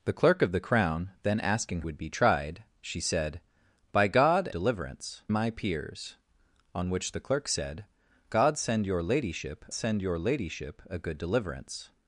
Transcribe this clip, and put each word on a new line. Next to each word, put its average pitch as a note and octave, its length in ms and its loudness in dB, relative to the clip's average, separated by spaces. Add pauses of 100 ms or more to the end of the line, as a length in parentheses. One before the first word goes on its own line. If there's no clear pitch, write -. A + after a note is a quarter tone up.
The G2+ 80 0
clerk F3+ 280 4
of G2+ 100 4
the F2+ 80 2
crown F2+ 520 2 (100)
then G#2 180 2
asking G2 420 0
would D#2+ 160 -6
be D#2+ 120 -8
tried, D#2+ 540 2 (180)
she - 200 -8
said, D#2 400 -2 (500)
"By G#2 160 4
God D#3 420 4
deliverance F2 800 -4
my G#2+ 200 2
peers;" - 680 -6 (580)
on F2+ 160 -2
which F#2 220 -2
the F2 80 -6
clerk C#3+ 280 -2
said, D2+ 360 -4 (460)
"God C#3+ 280 4
send A2 280 0
your F#2 160 0
ladyship F2+ 720 -2
send G#2+ 280 -2
your F2+ 160 0
ladyship E2+ 720 -4
a F#2 80 -6
good E2 180 -6
deliverance." E2+ 720 -4 (180)